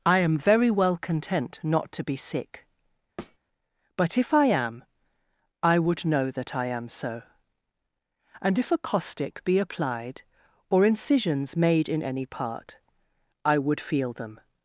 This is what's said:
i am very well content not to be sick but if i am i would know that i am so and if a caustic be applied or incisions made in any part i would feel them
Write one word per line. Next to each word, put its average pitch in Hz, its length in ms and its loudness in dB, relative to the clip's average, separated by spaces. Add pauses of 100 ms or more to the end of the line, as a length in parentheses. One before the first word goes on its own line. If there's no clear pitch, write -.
i 180 140 4
am 165 180 2
very 226 340 4
well 185 260 2
content 160 640 -4
not 156 300 0
to - 120 -8
be 139 120 -4
sick - 500 -8 (1300)
but 175 220 0
if 247 160 0
i 294 140 6
am 123 380 0 (760)
i 170 140 4
would 170 260 0
know 139 280 2
that 127 240 -8
i 127 100 -2
am 120 240 -6
so 117 340 -8 (1160)
and 190 160 2
if 247 140 -2
a 339 80 2
caustic - 640 -4
be 185 140 2
applied 131 640 -4 (480)
or 185 140 6
incisions 208 720 0
made 165 340 2
in 156 120 -2
any 131 240 -4
part - 540 -10 (640)
i 151 140 6
would 143 200 0
feel 131 340 -2
them 110 280 -12 (240)